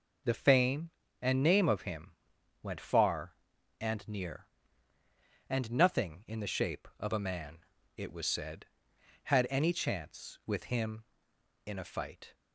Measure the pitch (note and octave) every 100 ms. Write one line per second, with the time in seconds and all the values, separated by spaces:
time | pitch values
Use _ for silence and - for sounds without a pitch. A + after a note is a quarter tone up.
0 | _ _ A#2+ A2+ - C3 B2+ C#3+ E3 _
1 | _ _ B2+ C3 D3 G3 F3 G#2 - D#2+
2 | E2+ _ _ _ _ _ G#2 F2+ - A#2+
3 | G#2 E2 F#2 _ _ _ _ _ A2 A2
4 | G#2 G#2 F2+ - - _ _ _ _ _
5 | _ _ _ _ _ C3+ A2+ B2 F#3 -
6 | F2+ D#2 - A2+ G#2 - G2+ D2+ - _
7 | G#2 G#2+ G2 F2+ D#2 D#2+ _ _ _ -
8 | G2+ E2+ D#2+ - D#2 D#2 - _ _ _
9 | - - - C3+ B2 C3+ D#3+ F3 - F#2
10 | D#2 - - - - G2+ - B2 A2 A2
11 | _ _ _ _ _ _ - G2 F2 -
12 | D2+ - - _ _